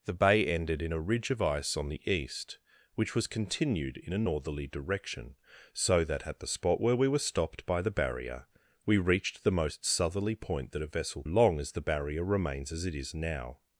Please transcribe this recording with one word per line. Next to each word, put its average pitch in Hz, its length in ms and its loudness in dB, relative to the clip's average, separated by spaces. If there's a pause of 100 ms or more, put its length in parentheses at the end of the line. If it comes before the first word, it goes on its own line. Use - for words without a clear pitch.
The 98 80 -2
bay 101 320 6
ended 80 360 0
in 82 100 -2
a 82 100 -2
ridge 113 280 -2
of 113 140 0
ice 73 340 0
on 73 120 -4
the 73 120 -6 (100)
east, - 460 -4 (380)
which - 180 -2
was 117 140 0
continued 117 720 -2
in - 160 -8
a 208 100 0
northerly 73 480 -2
direction, 69 680 -6 (380)
so 87 320 2
that 73 220 -4
at 76 120 -8
the - 80 -10
spot - 340 0
where 117 140 4
we 131 140 4
were 143 100 2
stopped - 480 -2
by 90 140 0
the 104 100 0
Barrier, 62 560 -4 (400)
we 107 100 6
reached 92 460 2
the 104 80 6
most 80 340 0
southerly 101 520 0
point 67 340 -4
that 78 120 -6
a 73 40 -4
vessel 78 380 -6
long 85 380 4
as 69 120 -8
the - 80 -4
Barrier 76 440 -2
remains 80 480 0
as 82 120 -6
it 87 100 -2
is 69 200 -6
now. 76 460 -6 (180)